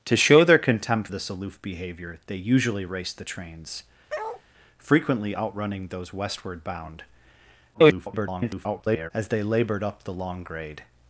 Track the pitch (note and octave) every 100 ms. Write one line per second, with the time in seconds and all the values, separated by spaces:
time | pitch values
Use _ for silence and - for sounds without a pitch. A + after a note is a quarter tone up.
0 | - A#2 - D3 E3+ E3 - A2+ - A2+
1 | G2+ F#2+ - F#2 G2 - G2+ E2+ F2+ E2+
2 | E2+ E2 - G2 G2 C3 A#2 G2+ F#2 F#2
3 | F2+ - - - E2+ E2 D#2+ - - _
4 | _ B4+ A4 A#4+ _ _ _ _ - D3+
5 | D#3 A#2+ G#2 F#2+ G2 F#2+ G#2 G2 F#2 F#2
6 | F2+ F#2+ G2+ - F#2+ F2 F2 F2 D#2+ D#2+
7 | - - - _ - _ _ - D#3 F#2
8 | G2+ G#2 G2+ F#2 A2+ G2 G#2 G2 A2 A2+
9 | - A2+ G2+ A2 G#2 A2 A2+ G#2 G#2 -
10 | - F2+ F#2 F2+ F2 E2 D#2 D2 - _